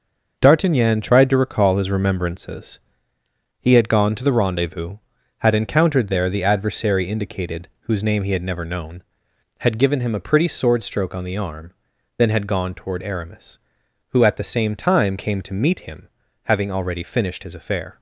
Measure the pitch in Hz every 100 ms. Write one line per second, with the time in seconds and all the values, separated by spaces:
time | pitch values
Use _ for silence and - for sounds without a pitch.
0 | _ _ _ _ 135 156 180 143 113 110
1 | - 123 135 131 131 - 101 95 95 98
2 | 98 92 87 92 - - - - _ _
3 | _ _ _ _ _ _ 127 123 110 107
4 | 104 104 131 120 95 87 87 87 85 101
5 | _ _ _ _ 113 107 110 151 165 143
6 | 101 92 92 98 92 104 104 - 107 95
7 | 90 107 101 - 87 85 - _ - 107
8 | 107 107 98 92 92 87 85 90 80 87
9 | _ _ _ _ _ _ 123 110 135 139
10 | 120 104 - 151 165 - 123 120 - -
11 | 92 92 90 95 90 78 85 _ _ _
12 | _ - 113 107 101 95 92 92 - 90
13 | 98 92 82 92 - - _ _ _ _
14 | _ 127 110 - 104 120 110 107 - 185
15 | 104 98 - 101 - 95 139 180 - 78
16 | - _ _ _ - 104 101 95 90 87
17 | 85 127 98 - 92 85 - 95 87 _